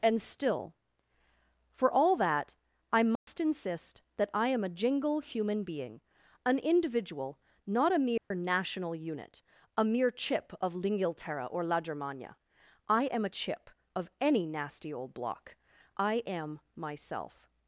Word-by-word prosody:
And 225 0 +5
still, 265 +5 0 1.0
for 260 0 +4
all 330 +8 +7
that, - - +2 0.4
I 225 0 +7
must 230 +8 0
insist 275 - -1 0.2
that 205 0 +2
I 215 +3 +3
am 255 -4 +2
a 190 - -1
jingle 275 - +1
human 215 -8 -1
being, 135 - -8 0.4
an 255 +2 +5
individual, 235 - +1 0.3
not 255 - +4
a 345 - +5
mere 235 -6 +1
national 180 -1 0
unit, 160 -2 -9 0.4
a 220 - +6
mere 240 +3 +4
chip - - -1
of 185 -1 -1
l'Inghilterra 180 -8 -1
or 175 - -2
la 170 0 +2
Germania. 140 -5 -7 0.5
I 225 +5 +6
am 240 -5 0
a 200 - 0
chip 190 - -4 0.3
of 185 -1 -4
any 265 - +4
nasty 150 0 -5
old 130 -1 -8
block. - - -7 0.4
I 215 +4 +2
am 155 -5 -5
myself. 150 -3 -8
200 Hz, 145 wpm, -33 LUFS, 165-245 Hz, 1.0 s, all